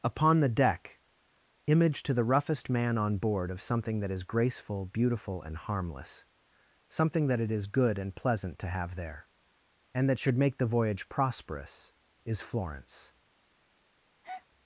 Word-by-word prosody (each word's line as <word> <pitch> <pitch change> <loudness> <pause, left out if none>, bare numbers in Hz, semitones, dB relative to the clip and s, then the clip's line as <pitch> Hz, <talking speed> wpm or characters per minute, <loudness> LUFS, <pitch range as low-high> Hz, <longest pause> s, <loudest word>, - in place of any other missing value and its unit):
Upon 155 +7 +5
the 140 -3 +5
deck, 115 - +2 0.7
image 155 0 +5
to 135 - 0
the 120 - +3
roughest 140 +3 +2
man 120 -1 +2
on 105 -1 +1
board 95 -3 -1
of 95 +1 -8
something 115 -2 -1
that 100 -1 -3
is 95 -1 -4
graceful, 105 -3 -1
beautiful, 110 -4 -1
and 80 0 -9
harmless, 85 -5 -6 0.6
something 160 -1 +2
that 125 -3 +2
it 115 -1 -1
is 105 -2 -1
good 115 -2 +2
and 95 0 -6
pleasant 105 -8 -1
to 95 - -5
have 90 -1 -4
there, 80 -4 -10 0.7
and 130 +1 +2
that 130 - +3
should 130 +2 +2
make 140 -1 +3
the 130 - +2
voyage 110 -4 +1
prosperous, 135 -2 -3 0.3
is - - -1
Florence. - - -6
115 Hz, 150 wpm, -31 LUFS, 95-130 Hz, 0.7 s, Upon